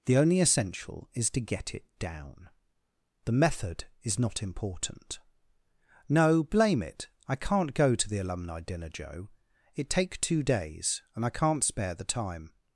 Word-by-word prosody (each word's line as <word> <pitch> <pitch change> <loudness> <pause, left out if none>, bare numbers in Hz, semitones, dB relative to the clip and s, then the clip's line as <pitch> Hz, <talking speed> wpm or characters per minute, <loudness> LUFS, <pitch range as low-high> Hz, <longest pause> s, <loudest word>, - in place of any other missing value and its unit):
The 130 0 +5
only 165 +6 +6
essential 115 - +2
is 115 -3 +2
to - - -1
get 110 -6 -6
it - - -13
down, 75 -4 -11 0.8
the - - -2
method 130 - +1 0.2
is 110 -4 -1
not 120 -3 -1
important. 95 -3 -7 0.9
No, 160 +2 +6
blame 210 +3 +4
it, - - -10 0.2
I 135 - -1
can't 180 0 0
go 140 -5 +5
to 105 - +1
the 105 - -3
Alumni 90 -3 -6
dinner, 85 -1 -9
Joe. 90 +4 -12 0.5
It 145 -2 -5
take 185 0 0
two 160 -3 +1
days, 95 - -1
and 115 - -4
I 120 - +1
can't 155 +1 +1
spare 90 -3 +1
the 85 - -11
time. 90 -6 -5
115 Hz, 160 wpm, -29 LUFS, -, 0.9 s, only